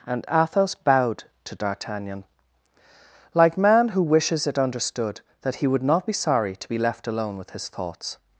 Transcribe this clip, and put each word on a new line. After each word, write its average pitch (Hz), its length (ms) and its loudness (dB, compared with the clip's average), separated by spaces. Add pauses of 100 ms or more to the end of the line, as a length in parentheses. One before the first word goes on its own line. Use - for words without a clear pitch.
And 123 240 -6
Athos 165 460 2
bowed 127 500 2 (200)
to - 100 -12
D'Artagnan 101 680 -8 (1080)
like 165 240 6
man 220 320 4
who 190 140 0
wishes 156 460 2
it 139 100 -2
understood 120 640 -4 (220)
that 131 140 -4
he 139 120 -2
would 131 160 0
not 160 240 0
be 220 60 -4
sorry 110 440 -2
to - 140 -18
be 117 100 -4
left 117 300 -2
alone 110 300 -4
with 92 120 -14
his - 180 -12
thoughts. - 500 -10 (220)